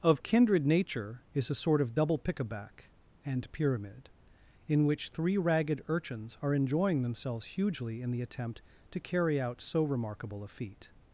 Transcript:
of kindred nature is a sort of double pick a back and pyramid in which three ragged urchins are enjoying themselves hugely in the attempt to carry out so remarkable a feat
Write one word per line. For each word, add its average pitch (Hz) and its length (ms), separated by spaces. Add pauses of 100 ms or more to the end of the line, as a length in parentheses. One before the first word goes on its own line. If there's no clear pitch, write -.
of 160 200
kindred 214 420
nature 131 580 (100)
is 139 180
a 143 40
sort 151 240
of 117 160
double 156 240
pick - 220
a 123 60
back 104 440 (360)
and 131 260
pyramid 123 580 (560)
in 151 200
which 147 240
three 175 260
ragged 160 520
urchins 117 540
are 143 120
enjoying 143 480
themselves 120 440
hugely 123 560
in 123 100
the 123 100
attempt 117 400 (300)
to 175 100
carry 165 400
out 123 180
so 160 240
remarkable 110 580
a 101 60
feat - 440 (220)